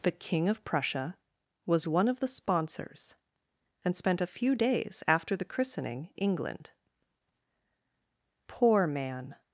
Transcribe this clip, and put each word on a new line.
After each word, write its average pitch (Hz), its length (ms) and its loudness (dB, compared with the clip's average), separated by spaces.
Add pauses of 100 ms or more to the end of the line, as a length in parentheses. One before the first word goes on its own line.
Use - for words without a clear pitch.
The 175 80 4
King 170 380 0
of 220 140 -2
Prussia 139 540 -2 (480)
was' 165 220 2
one 170 200 4
of 254 120 0
the 262 80 0
Sponsors, - 880 -4 (720)
and 180 100 2
spent 185 260 0
a 175 60 0
few 262 280 0
days 226 520 0
after 165 280 2
the 180 100 -4
christening 139 680 -4
England. - 580 -2 (1700)
Poor 214 400 4
man 135 500 -6 (180)